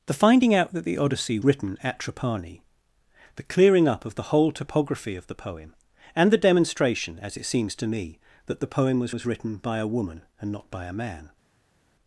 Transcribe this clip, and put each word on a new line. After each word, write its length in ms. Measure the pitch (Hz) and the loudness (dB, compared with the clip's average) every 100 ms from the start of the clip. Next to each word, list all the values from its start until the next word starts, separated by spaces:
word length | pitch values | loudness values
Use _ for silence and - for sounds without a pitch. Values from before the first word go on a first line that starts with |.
| - | -6
The 60 | |
finding 400 | - 214 254 240 | 2 6 6 6
out 180 | 196 175 | 4 2
that 100 | 175 | -4
the 140 | 170 160 | -4 -2
Odyssey 420 | 143 - - 110 | 0 -2 -2 2
written 320 | 131 135 98 98 | 2 2 -4 -6
at 160 | 127 - | -8 -6
Trapani, 640 | - - 127 110 85 85 _ _ _ _ _ _ - - | -10 -6 -6 -6 -8 -16 _ _ _ _ _ _ -20 -18
the 60 | |
clearing 440 | - - 196 185 156 | -4 6 6 8 4
up 200 | 113 117 | 2 -6
of 80 | |
the 140 | - - | -10 0
whole 220 | 151 156 | 2 2
topography 640 | 147 139 151 143 135 - | -2 -2 -2 -2 -6 -6
of 120 | 92 - | -10 -12
the 80 | |
poem, 400 | - 107 82 78 _ _ _ - 165 | -12 -10 -12 -16 _ _ _ -8 2
and 140 | 185 | 4
the 80 | 190 | 6
demonstration, 800 | 196 180 160 - 139 107 - 82 | 6 4 2 0 0 0 -6 -10
as 160 | 98 - | -12 -10
it 80 | |
seems 300 | - 127 104 - | -4 -2 -2 -4
to 100 | 113 | -4
me, 320 | 110 85 - _ _ - | -4 -8 -14 _ _ -10
that 140 | - | -8
the 60 | 123 | -4
poem 320 | - 131 127 | 0 0 0
was 160 | 117 | -2
was 160 | 117 | -6
written 320 | 117 113 113 104 | -6 -6 -6 -8
by 220 | 117 110 | -6 -4
a 80 | 107 | -4
woman 360 | 117 95 80 _ _ | -4 -6 -10 _ _
and 100 | 104 | -10
not 180 | 104 _ | -8 _
by 160 | 95 | -12
a 80 | 87 | -10
man. 380 | 98 120 82 76 _ _ _ _ _ _ _ | -8 -10 -12 -18 _ _ _ _ _ _ _